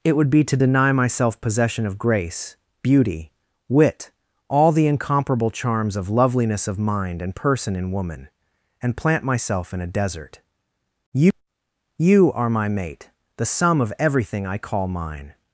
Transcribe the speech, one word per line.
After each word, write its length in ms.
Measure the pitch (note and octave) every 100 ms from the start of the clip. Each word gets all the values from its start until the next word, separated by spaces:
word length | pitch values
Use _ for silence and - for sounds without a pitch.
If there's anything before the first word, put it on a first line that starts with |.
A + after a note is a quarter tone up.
It 120 | E3
would 160 | D3 D3
be 120 | D3+
to 120 | D3 C3
deny 380 | C3 C3 C3+
myself 480 | C3+ B2 - A#2+ -
possession 440 | A#2+ G#2+ A#2 - A2
of 120 | G2
grace, 580 | A#2 A2 E2 - - - _ _
beauty, 520 | B2+ C#3 G#2+ D#2+ D#2+ _ _ _ _
wit, 440 | C3 D3 - - _ _ _ _
all 240 | C#3 D#3+
the 160 | D#3+ D3+
incomparable 640 | C#3+ - C#3+ C#3 B2+ A2+
charms 480 | - B2+ A2+ G#2+ G2+
of 120 | F#2
loveliness 600 | A2 B2+ B2 A2+ G#2 -
of 100 | G2
mind 420 | G#2+ G#2 F#2 E2+
and 140 | F2+ -
person 400 | C#3 C3 - F#2
in 160 | F#2
woman, 380 | G2 F2+ D2 C2+ _ _ _ _ _
and 140 | B2 A#2
plant 300 | D#3+ D#3+ C3
myself 480 | B2 - F#2+ F2
in 80 | F#2
a 60 | F2
desert. 520 | G2+ G2 D#2+ C#2+ - _ _ _ _ _ _ _
You 200 | C3 E3+ - _ _ _ _ _ -
You 340 | E3+ G3+ E3+
are 180 | A2+ A#2+
my 200 | A2+ G#2
mate, 400 | G2+ F2 C#2+ - _ _ -
the 80 |
sum 380 | A2+ - F3 D#3+
of 100 | A2 -
everything 480 | D#3 C#3 G#2 G#2 F#2+
I 100 | G2+
call 300 | - G#2 F#2
mine. 460 | F2+ D#2+ D2 C#2+ _ _